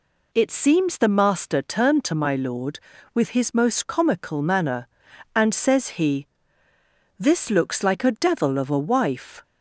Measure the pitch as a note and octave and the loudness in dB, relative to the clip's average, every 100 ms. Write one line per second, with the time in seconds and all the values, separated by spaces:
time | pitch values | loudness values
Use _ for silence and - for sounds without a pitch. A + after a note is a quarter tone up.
0 | _ _ _ A3+ A3+ - C#4 E4 F#4 - | _ _ _ 0 0 0 2 4 2 0
1 | A3 G3+ G3+ F#3 - C#3+ - G3+ B3+ D4+ | 2 4 2 0 -2 -4 -2 0 2 2
2 | - D#3 D3 C3+ C3 B2 C3 - - - | 0 -2 0 -2 -4 -4 -6 -10 -20 -20
3 | - A#3 A3+ B3 A#3 A#3 A#3+ - - - | -6 -2 0 0 0 0 0 -2 -4 0
4 | E4 F#3 - D3+ D3+ F#3+ D#3 B2 B2 _ | 0 0 -4 -4 0 0 0 -4 -8 _
5 | _ - - A3 A3 - - C4+ - - | _ -20 -4 0 0 0 2 0 -2 -2
6 | D#3 C#3 - _ _ _ _ _ _ _ | -2 -2 -6 _ _ _ _ _ _ _
7 | _ _ G#3+ F4 - G3 - - G3+ F#3+ | _ _ 0 0 0 0 0 -2 -2 0
8 | B3+ A3+ F4 E4+ C#3+ C3+ C3+ C#3+ D3+ C4 | 0 0 0 0 0 0 -2 -2 0 0
9 | D#3 B2+ - - _ _ | 0 -4 -10 -20 _ _